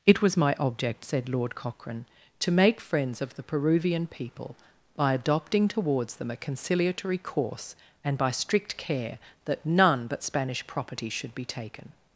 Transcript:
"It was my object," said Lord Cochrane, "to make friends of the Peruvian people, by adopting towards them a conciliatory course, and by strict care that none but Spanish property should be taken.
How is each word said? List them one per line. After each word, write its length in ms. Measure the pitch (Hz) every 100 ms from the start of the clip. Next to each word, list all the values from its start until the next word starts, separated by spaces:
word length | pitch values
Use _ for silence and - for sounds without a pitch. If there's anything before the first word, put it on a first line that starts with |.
| -
"It 120 | 196
was 160 | 202
my 200 | 180 143 -
object," 480 | 135 117 120 110
said 240 | - 135 123
Lord 240 | 127 120
Cochrane, 540 | - 123 - - 117 120 _ _ _
"to 100 | -
make 320 | 175 196 226
friends 400 | - 151 131 120
of 140 | 135
the 80 | -
Peruvian 640 | - 151 147 165 175 165 170
people, 500 | - 120 - - - - _ _
by 180 | - 143
adopting 540 | 131 120 151 - 208 208
towards 480 | - 165 135 117
them 160 | - 120
a 60 | 117
conciliatory 840 | - 135 - 180 175 180 190 185
course, 560 | - - 113 123 - - - _
and 140 | 143 135
by 140 | 131
strict 460 | 127 - 208 - -
care 420 | - 139 113 - - _
that 180 | - 139
none 440 | 151 175 185 131 117
but 160 | 151
Spanish 420 | - 147 131 123
property 440 | - - 123 - 113
should 260 | - 117
be 100 | 123
taken. 460 | 123 - 110 - - - _